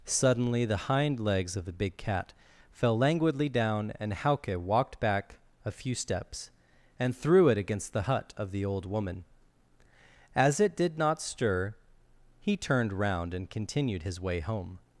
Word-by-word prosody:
Suddenly 120 -2 +3
the 110 -2 0
hind 135 +6 +1
legs 95 -4 0
of 100 -3 -5
the 95 - -8
big 95 0 -4
cat - - -4 0.4
fell 115 -3 +2
languidly 150 +2 +3
down, 110 -4 0
and 105 -1 -4
Hauke 120 -5 0
walked 105 +9 0
back 100 -3 0 0.3
a - - -5
few 125 -1 -5
steps - - -5 0.5
and 125 0 0
threw 165 +6 +7
it 115 - +4
against 100 0 -4
the - - -1
hut - - -1
of 100 -2 -6
the 100 0 -3
old 100 -1 -3
woman. 95 -2 -4 1.1
As 140 +2 +5
it 210 -3 +4
did 175 -2 0
not 155 0 +2
stir, 105 -9 -1 0.6
he 205 -1 0
turned 125 - +1
round 95 -4 -2
and 90 -1 -7
continued 110 - -3
his 90 -3 -6
way 90 -1 -3
home. 90 -1 -6
110 Hz, 165 wpm, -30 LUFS, 95-135 Hz, 1.1 s, threw